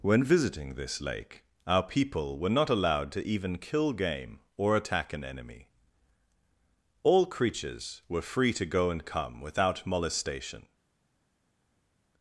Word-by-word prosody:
When 110 +6 +5
visiting 110 - +2
this - - -5
lake - - -8 0.2
our 90 +1 +5
people 95 - -2
were 90 - 0
not 150 +4 +4
allowed 75 -9 +2
to - - -4
even 95 -4 -3
kill 150 +10 0
game 80 - -4 0.2
or 105 +2 +3
attack 105 - -1
an 75 - -7
enemy. 65 -2 -13 1.4
All 185 -1 +7
creatures 120 - -4
were 85 -1 -2
free 125 +5 +2
to 100 -4 -2
go 90 +1 +2
and 80 -2 -5
come - - -6
without 90 +7 0
molestation. 85 -4 -3
95 Hz, 135 wpm, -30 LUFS, 75-115 Hz, 1.4 s, All